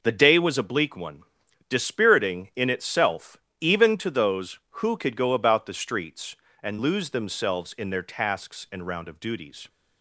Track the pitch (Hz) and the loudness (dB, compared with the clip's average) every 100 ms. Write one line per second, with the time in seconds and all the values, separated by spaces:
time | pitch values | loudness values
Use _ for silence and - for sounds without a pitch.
0 | 113 104 143 170 170 127 95 135 151 92 | 0 6 8 8 4 0 -2 -2 -2 -4
1 | 82 71 _ _ _ _ _ 123 - - | -10 -10 _ _ _ _ _ -4 -4 2
2 | 226 175 101 90 95 - 127 123 - - | 6 6 4 -4 -8 -4 -2 -2 -2 2
3 | 127 82 - - _ _ 160 202 226 214 | 2 0 -12 -20 _ _ 0 4 4 4
4 | 190 131 104 95 92 - _ - 220 233 | -2 0 2 0 -6 -14 _ -6 -4 -2
5 | 143 117 127 127 117 110 - 123 - 110 | -4 -2 0 2 4 2 0 -12 -6 -6
6 | 82 - - - _ _ 104 107 135 202 | -6 -14 -16 -16 _ _ -8 -4 -2 -2
7 | 156 127 104 - 104 90 85 - 98 95 | -4 -6 -6 -4 -2 -2 -6 -8 -4 -4
8 | 90 - 107 95 - - - 95 87 87 | -6 -4 -2 -2 -8 -18 -14 -10 -8 -8
9 | 82 78 113 110 73 - - _ _ _ | -8 -10 -8 -8 -10 -20 -20 _ _ _